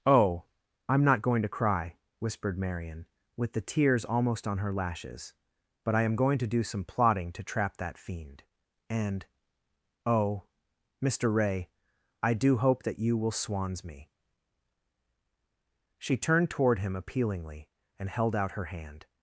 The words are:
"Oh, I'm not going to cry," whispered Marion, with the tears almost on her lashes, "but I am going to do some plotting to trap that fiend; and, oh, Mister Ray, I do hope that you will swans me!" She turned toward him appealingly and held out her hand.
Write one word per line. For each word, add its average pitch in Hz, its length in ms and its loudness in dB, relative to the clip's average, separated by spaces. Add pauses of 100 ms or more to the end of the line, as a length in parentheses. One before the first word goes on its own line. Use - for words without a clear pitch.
"Oh, 101 400 4 (440)
I'm 139 140 4
not 131 180 4
going 120 220 2
to 104 60 -2
cry," 90 480 -2 (200)
whispered 107 400 -4
Marion, 85 480 -6 (320)
with 120 160 -4
the 110 80 -2
tears 131 420 2
almost 120 440 0
on 101 100 -2
her 101 160 -2
lashes, 87 600 -6 (480)
"but 110 100 0
I 110 80 4
am 113 140 2
going 131 240 2
to 120 80 -2
do 117 160 2
some 101 220 -4
plotting 98 480 2
to 98 100 -10
trap 101 340 -4
that 85 220 -8
fiend; 76 440 -12 (460)
and, 104 380 -4 (760)
oh, 104 440 0 (540)
Mister 123 300 0
Ray, 101 380 0 (540)
I 117 100 2
do 131 240 4
hope 127 280 2
that - 160 -4
you 117 180 0
will 110 160 0
swans 95 500 -4
me!" 71 260 -16 (1900)
She - 180 -2
turned 165 340 2
toward 123 300 2
him 95 160 -2
appealingly 90 720 -4 (300)
and 98 80 -6
held 113 300 0
out 98 160 -2
her 98 120 -6
hand. 78 400 -12 (180)